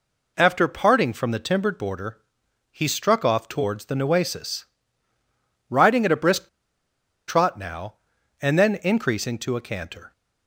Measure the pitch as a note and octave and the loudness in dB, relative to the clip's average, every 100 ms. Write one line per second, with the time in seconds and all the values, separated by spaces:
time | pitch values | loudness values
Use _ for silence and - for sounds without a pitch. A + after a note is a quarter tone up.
0 | _ _ _ - F3+ - E3+ - G3 A#3+ | _ _ _ 2 2 4 -2 2 2 4
1 | C#3+ A2 B2 A2+ - F#3+ G3+ F3+ G2 F#2 | 2 -2 -4 -4 -2 -2 -2 -4 -6 -6
2 | G2+ - _ _ _ _ _ _ D#3 - | -10 -12 _ _ _ _ _ _ -4 -2
3 | - A3 A#2+ A2 - - G2+ G#2+ - C3+ | 0 2 2 0 -2 -4 -4 -6 -6 -4
4 | C#3 F3 E3+ - D2+ - - _ _ _ | 0 0 -2 -8 -10 -12 -12 _ _ _
5 | _ _ _ _ _ _ _ B2 F3+ B3 | _ _ _ _ _ _ _ 4 4 4
6 | G3+ D3 E3 F#3 _ _ _ _ _ _ | 0 2 2 0 _ _ _ _ _ _
7 | _ _ - E3+ F3+ G#2+ F#2 E2 G2+ _ | _ _ -2 0 0 -2 -12 -10 -12 _
8 | _ _ _ _ C#3+ D#3 G#3+ G3+ F3+ A3+ | _ _ _ _ 0 2 2 0 -2 0
9 | - G#2+ - A#2 - A#2+ - G2 E2 - | 0 -4 -6 -6 -6 -6 -6 -10 -10 -16
10 | - _ _ _ | -20 _ _ _